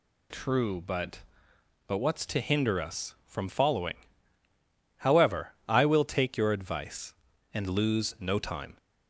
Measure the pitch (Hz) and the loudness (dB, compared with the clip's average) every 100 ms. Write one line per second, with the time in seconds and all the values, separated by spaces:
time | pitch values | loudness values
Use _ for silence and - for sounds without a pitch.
0 | _ _ _ - - 131 113 90 92 90 | _ _ _ -8 -2 0 0 -4 -4 -4
1 | 87 - - _ _ _ _ _ - 98 | -4 -10 -20 _ _ _ _ _ -4 0
2 | 139 - - 139 - 147 123 92 78 - | 0 -2 -4 -4 0 2 2 0 -4 -8
3 | - - _ - 95 - 143 117 87 - | -12 -14 _ -6 -4 0 0 0 -4 -8
4 | - _ _ _ _ _ _ _ _ _ | -16 _ _ _ _ _ _ _ _ _
5 | 131 160 147 85 - _ - 113 147 151 | 4 6 6 2 -8 _ 2 4 6 4
6 | 135 - 131 - 107 104 95 78 67 - | 2 0 0 0 0 0 -2 -6 -6 -12
7 | - _ _ _ _ 110 95 95 110 110 | -14 _ _ _ _ -4 0 2 2 0
8 | 107 - 90 101 - 76 71 - _ _ | -2 -6 -2 -2 -2 -8 -8 -16 _ _